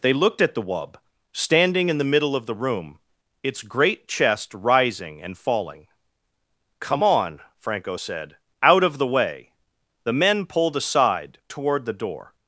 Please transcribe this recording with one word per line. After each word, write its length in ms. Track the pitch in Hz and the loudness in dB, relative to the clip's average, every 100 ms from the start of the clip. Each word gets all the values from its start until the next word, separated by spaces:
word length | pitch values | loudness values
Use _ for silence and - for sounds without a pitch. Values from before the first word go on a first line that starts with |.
They 120 | 127 | 2
looked 280 | 135 202 - | 2 2 2
at 140 | - | 0
the 80 | 117 | 0
wub, 320 | 92 87 71 - _ _ _ | -4 -6 -8 -18 _ _ _
standing 580 | - - 160 185 185 180 | -10 2 4 4 0 -2
in 100 | 151 | 0
the 40 | |
middle 320 | 139 147 147 | 2 2 0
of 120 | 135 117 | -4 -6
the 80 | |
room, 420 | 117 135 107 78 73 _ _ _ _ | -6 -4 -4 -8 -20 _ _ _ _
its 180 | 135 - | -10 -8
great 460 | 107 120 165 214 - | -8 0 0 0 -10
chest 440 | - 131 104 - | 0 2 2 -6
rising 720 | 101 113 131 127 98 82 76 | -4 4 4 4 -4 -14 -12
and 160 | 87 92 | -14 -8
falling. 480 | - 113 82 73 _ _ _ _ _ _ _ _ _ _ | -2 -2 -4 -14 _ _ _ _ _ _ _ _ _ _
"Come 240 | - 143 | -4 0
on," 380 | 208 143 90 76 - _ | 2 2 0 -8 -20 _
Franco 380 | - 104 95 | -6 -6 -6
said. 420 | 90 - 85 76 _ _ _ | -8 -8 -10 -10 _ _ _
"Out 220 | 139 185 | 4 6
of 140 | 185 139 | 4 0
the 80 | 131 | -2
way." 440 | 131 98 69 65 _ _ _ _ _ | 0 -2 -4 _ _ _ _ _ _
The 80 | 120 | -4
men 340 | 127 190 208 185 | 0 2 0 -2
pulled 300 | 170 165 143 | -2 0 -2
aside 600 | - 147 120 90 73 _ _ | 0 2 4 2 -6 _ _
toward 360 | - 143 143 | -6 -2 -2
the 80 | 117 | -4
door. 400 | 101 110 73 - _ | -6 -8 -8 -14 _